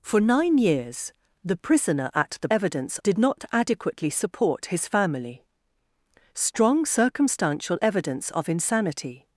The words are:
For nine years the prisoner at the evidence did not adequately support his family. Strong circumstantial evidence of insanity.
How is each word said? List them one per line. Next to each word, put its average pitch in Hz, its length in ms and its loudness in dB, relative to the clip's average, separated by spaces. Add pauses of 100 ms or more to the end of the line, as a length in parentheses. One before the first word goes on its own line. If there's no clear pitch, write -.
For - 180 0
nine 277 380 4
years 139 560 0 (300)
the 180 140 -2
prisoner 151 560 0
at - 280 -2
the - 80 -4
evidence 151 520 0
did 202 160 2
not 262 340 0
adequately - 580 -2
support - 560 -2
his - 200 -4
family. 135 580 -2 (880)
Strong 277 520 2
circumstantial 202 960 0
evidence 175 480 -2
of 160 180 -4
insanity. 165 800 -4 (100)